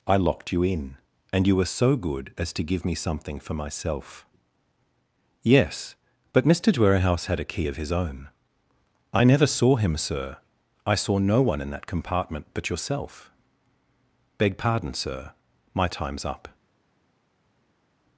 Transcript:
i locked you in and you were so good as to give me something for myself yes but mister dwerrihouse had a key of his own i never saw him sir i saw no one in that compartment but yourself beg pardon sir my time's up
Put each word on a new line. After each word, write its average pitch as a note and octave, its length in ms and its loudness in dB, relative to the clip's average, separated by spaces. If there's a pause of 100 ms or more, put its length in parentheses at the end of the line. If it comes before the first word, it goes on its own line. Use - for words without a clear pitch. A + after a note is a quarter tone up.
i F#2+ 80 4
locked F2 360 0
you F2 120 2
in D2+ 340 -2 (360)
and F#2+ 140 4
you G2 100 6
were F#2 80 2
so B2+ 320 2
good C#2+ 400 -6
as F2 160 -4
to - 100 -6
give E2+ 220 -2
me F2 80 0
something D2+ 460 -6
for - 160 -8
myself D2+ 720 -8 (1120)
yes A#2 540 2 (380)
but C3 120 4
mister E3+ 260 4
dwerrihouse G2 540 4
had F2 140 -2
a D2+ 60 -6
key - 220 -4
of C#2+ 120 -4
his D#2 160 -4
own C#2+ 340 -4 (840)
i F#2+ 100 4
never C3+ 240 6
saw B2+ 300 2
him F#2 180 0
sir C2+ 400 -6 (500)
i G#2 100 2
saw G2 220 -2
no G2+ 240 2
one D2+ 200 0
in C#2 80 -6
that C#2+ 160 -10
compartment E2+ 680 -6
but - 160 -6
yourself - 600 -8 (1040)
beg G2+ 200 0
pardon G#2+ 360 -2
sir C2+ 380 -8 (420)
my F2+ 140 2
time's C#2+ 380 -6
up - 240 -8 (1700)